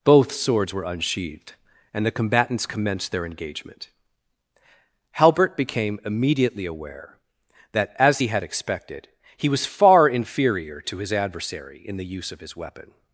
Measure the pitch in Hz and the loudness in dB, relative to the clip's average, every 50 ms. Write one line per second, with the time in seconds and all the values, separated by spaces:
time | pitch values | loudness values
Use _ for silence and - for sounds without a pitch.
0 | _ 143 147 143 123 - - - - - 120 107 98 90 95 95 87 90 90 87 | _ 8 8 8 8 4 -4 -6 -2 0 0 0 0 -2 -4 -6 -6 -6 -6 -6
1 | 80 - - 101 92 78 76 - _ - - _ _ _ _ _ _ _ - 104 | -6 -6 -6 -6 -8 -8 -10 -14 _ -20 -20 _ _ _ _ _ _ _ -6 -2
2 | 107 113 - - 113 104 120 120 120 - 127 110 - - - 110 107 104 98 90 | -2 -2 -2 -2 -2 2 2 2 2 0 -4 -8 -6 -8 -6 -4 -4 -4 -4 -6
3 | - - - 92 85 82 82 - 82 76 73 - - - - _ - _ _ _ | -8 -6 -6 -6 -6 -8 -8 -10 -10 -10 -10 -12 -16 -16 -20 _ -20 _ _ _
4 | _ _ _ _ _ _ _ _ _ _ _ _ _ _ _ _ _ _ _ _ | _ _ _ _ _ _ _ _ _ _ _ _ _ _ _ _ _ _ _ _
5 | _ _ _ - 151 165 160 175 185 180 - - 135 - - 120 107 104 104 101 | _ _ _ 6 6 6 6 4 0 0 0 -6 -6 -4 -2 -4 -2 -2 -4 -6
6 | _ 107 107 113 127 143 151 135 127 120 - 104 92 85 82 78 76 71 69 71 | _ -6 -2 0 0 0 2 2 0 0 0 -6 -8 -8 -8 -10 -12 -14 -14 -16
7 | 78 - _ _ _ _ _ _ _ _ _ _ _ _ - 110 101 - - - | -18 -20 _ _ _ _ _ _ _ _ _ _ _ _ -2 -2 -2 -2 2 4
8 | 131 143 143 - 127 107 110 101 90 78 - - - - 98 85 _ - 71 71 | 4 4 4 4 0 0 0 -2 -4 -4 -10 -10 -6 -6 -6 -6 _ -14 -16 -16
9 | - _ _ _ _ _ _ _ - 147 139 139 - - - - 208 190 190 175 | -16 _ _ _ _ _ _ _ -2 -2 -2 -2 -4 -8 0 6 8 8 8 8
10 | 151 143 123 123 110 - - - 135 123 104 90 80 76 76 73 - - 101 92 | 6 6 2 0 -4 -4 -2 0 2 2 0 0 -6 -10 -14 -12 -10 -10 -8 -8
11 | 101 90 107 101 101 98 85 82 - - - 78 69 69 69 - - - 101 95 | -4 -2 -2 -2 -2 -4 -6 -10 -10 -10 -10 -12 -12 -16 -20 -16 -12 -10 -8 -8
12 | 92 90 95 92 - - 92 80 82 78 - 87 82 73 _ - 73 - _ _ | -8 -8 -8 -10 -10 -10 -12 -14 -16 -16 -12 -12 -14 -12 _ -18 -20 -20 _ _
13 | _ _ | _ _